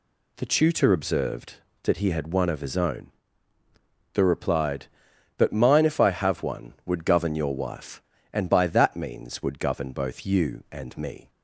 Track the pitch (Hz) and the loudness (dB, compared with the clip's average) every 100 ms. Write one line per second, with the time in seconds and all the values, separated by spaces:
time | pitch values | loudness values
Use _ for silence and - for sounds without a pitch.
0 | _ _ _ - 123 - 160 165 131 90 | _ _ _ -10 -4 2 2 4 2 2
1 | 71 78 64 58 - - _ _ - 80 | 0 -2 -2 -6 -12 -20 _ _ -2 0
2 | 98 85 76 92 90 73 69 90 87 57 | 0 0 -2 0 0 -2 -4 -2 -2 -4
3 | 50 _ _ _ _ _ _ _ _ _ | -12 _ _ _ _ _ _ _ _ _
4 | _ - 92 85 - 82 76 71 - _ | _ 2 2 2 2 2 0 -4 -10 _
5 | _ _ _ _ 117 107 120 151 156 - | _ _ _ _ 0 4 4 6 2 2
6 | 107 90 98 90 73 53 57 - - 87 | 2 2 -2 -2 -6 -8 -12 -14 -4 -2
7 | 82 87 85 78 71 67 64 52 - - | 2 2 2 -2 -2 -2 -6 -10 -16 -20
8 | _ _ _ - 92 95 90 101 135 85 | _ _ _ -6 2 2 4 2 2 0
9 | 73 57 58 - 71 71 73 64 67 65 | -8 -8 -12 -6 -6 -2 -4 -4 -6 -4
10 | 67 - 98 98 78 57 - 73 64 - | -6 -6 0 2 2 -4 -12 -12 -10 -8
11 | 73 50 - _ | -8 -10 -20 _